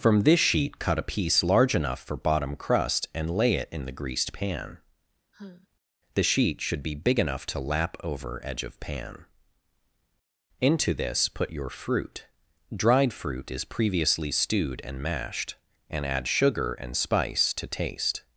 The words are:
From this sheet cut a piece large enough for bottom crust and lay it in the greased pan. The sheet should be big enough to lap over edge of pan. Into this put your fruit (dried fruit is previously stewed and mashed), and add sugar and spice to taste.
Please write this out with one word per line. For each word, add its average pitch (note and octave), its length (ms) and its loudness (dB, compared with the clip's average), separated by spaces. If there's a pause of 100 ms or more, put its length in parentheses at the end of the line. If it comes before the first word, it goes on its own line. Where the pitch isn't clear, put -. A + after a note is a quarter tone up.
From G#2+ 200 6
this D#3+ 180 6
sheet - 400 0
cut D#2 180 2
a C#2+ 60 -2
piece - 400 0
large A2 320 4
enough C#2+ 240 0
for - 180 -8
bottom C#2+ 380 0
crust - 580 0
and D#2+ 160 -2
lay G#2 240 2
it C2+ 180 -2
in C#2+ 140 -4
the C2 60 -6
greased C2 420 -4
pan. D#2 460 -6 (1300)
The - 80 2
sheet F2+ 400 2
should D2 220 -4
be D2+ 100 -4
big B2 260 2
enough C#2 280 0
to - 120 -4
lap D2 440 -2
over C#2 400 -6
edge C2 200 -6
of - 160 -10
pan. C2 460 -8 (1400)
Into C#3 320 4
this C2 340 0
put - 220 -2
your C#2 220 -4
fruit - 560 -4 (500)
(dried A#2+ 380 4
fruit C2 360 -6
is C2 140 -4
previously E2 680 2
stewed D2+ 540 -2
and C2 140 -6
mashed), C#2 560 -4 (340)
and D2 160 -2
add C2+ 220 -2
sugar C#2+ 480 0
and B1 200 -8
spice - 600 0
to - 100 -6
taste. - 580 -4 (140)